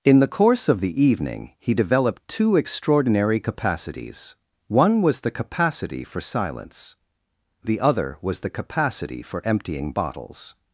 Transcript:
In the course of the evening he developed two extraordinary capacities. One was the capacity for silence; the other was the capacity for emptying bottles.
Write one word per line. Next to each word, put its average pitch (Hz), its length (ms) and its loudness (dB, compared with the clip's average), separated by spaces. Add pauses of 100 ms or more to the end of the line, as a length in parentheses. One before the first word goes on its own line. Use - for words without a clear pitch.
In 139 160 8
the 135 80 6
course 220 440 2
of 107 100 2
the 92 220 0
evening 64 580 0
he 117 140 0
developed 117 520 0
two 220 300 0
extraordinary 113 840 2
capacities. 82 960 -6 (340)
One 190 340 4
was 160 180 2
the 120 100 -2
capacity 113 760 -4
for - 180 -8
silence; - 760 -8 (680)
the 110 180 -2
other 98 420 0
was 90 180 -4
the - 80 -6
capacity - 760 -4
for - 240 -8
emptying 78 460 -2
bottles. 71 640 -6 (200)